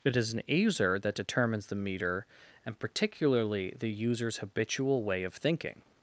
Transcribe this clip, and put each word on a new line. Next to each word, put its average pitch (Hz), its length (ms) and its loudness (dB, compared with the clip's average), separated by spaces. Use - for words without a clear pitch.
It 123 140 4
is 113 160 0
an 113 140 -2
user 143 520 2
that 104 160 -2
determines 113 520 0
the - 80 -4
meter, 95 500 -2
and 110 140 -8
particularly 113 1000 0
the 113 100 -2
user's 113 480 -2
habitual 127 680 0
way 92 200 0
of 92 120 -6
thinking. - 480 -2